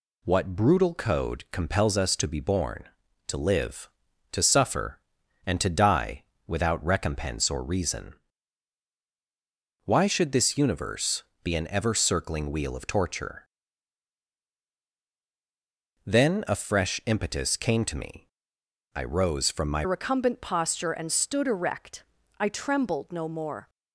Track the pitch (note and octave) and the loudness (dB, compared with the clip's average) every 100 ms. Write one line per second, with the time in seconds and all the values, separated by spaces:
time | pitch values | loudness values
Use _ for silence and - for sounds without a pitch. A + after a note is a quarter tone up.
0 | _ _ - F#2 F#2+ F2+ A2+ F3+ F#3 E3+ | _ _ 0 2 2 4 6 6 4 0
1 | - D2 A#1+ A#1+ - - D#2+ G#2 G#2+ G2 | 0 0 0 -4 -6 -4 0 2 4 2
2 | F#2+ - D#2+ D2+ C#2 G2 C2 - - _ | 0 0 -2 -2 0 0 0 -6 -14 _
3 | _ _ - C#2 D#2+ F#2 A#1+ - - _ | _ _ -10 -2 2 2 0 -8 -18 _
4 | _ _ _ - - C#3 B2+ C#2 G#1+ - | _ _ _ 0 4 4 4 -2 -6 -10
5 | _ _ _ _ - E2+ G2 E2 G#2 D#2+ | _ _ _ _ -2 0 0 6 6 6
6 | A1 - _ _ - D#2+ E2 E2 E2 F#2+ | 0 -10 _ _ -6 0 0 0 0 0
7 | E2+ C2+ C#2 A#1 - C2+ B1+ F#2 F2 A1+ | 0 -4 -6 -4 -2 -2 -2 -2 -2 -6
8 | G1+ - _ _ _ _ _ _ _ _ | -12 -20 _ _ _ _ _ _ _ _
9 | _ _ _ _ _ _ _ _ - B2 | _ _ _ _ _ _ _ _ 2 2
10 | G3+ - D#3 C3 - - C#3+ F2 - - | 4 2 2 2 2 2 0 0 -6 -4
11 | - - _ _ F2 E2 D#2+ G2 A#2 G#2 | -4 -4 _ _ -2 -2 0 0 0 0
12 | - F2 - D#2+ D2 D#2 C#2 B1+ - G#2 | 2 0 0 -4 -2 -2 -4 -6 -2 0
13 | F2 - - - _ _ _ _ _ _ | 0 -4 -10 -12 _ _ _ _ _ _
14 | _ _ _ _ _ _ _ _ _ _ | _ _ _ _ _ _ _ _ _ _
15 | _ _ _ _ _ _ _ _ _ _ | _ _ _ _ _ _ _ _ _ _
16 | - A2 D3 G3+ - G2+ - G2+ F2 - | 2 4 6 2 -2 -4 2 2 2 -2
17 | - G#2+ - D2 C2 - - A2+ - C#2 | -2 0 0 -2 -2 -2 0 0 0 -4
18 | - - _ _ _ _ _ _ _ - | -8 -14 _ _ _ _ _ _ _ -8
19 | B1 E2 F#2 C#2+ C#2 - D2 D2 A#2 F3+ | -2 0 2 0 -2 -2 -2 0 -2 -4
20 | - C4 B3 - - F3 E3 - E3+ - | -2 0 0 -2 -4 -2 -2 -4 -4 -4
21 | E3 - - C#4+ C#4 F#3+ F3 - - - | -2 -2 0 0 0 0 -2 -4 -10 -20
22 | _ _ _ _ G#3 - - C#4 A#3+ D3+ | _ _ _ _ -4 -2 -2 0 0 -2
23 | - F3 D#3+ D#3+ D#3 A#2 - _ _ | -4 -6 -4 -4 -6 -8 -12 _ _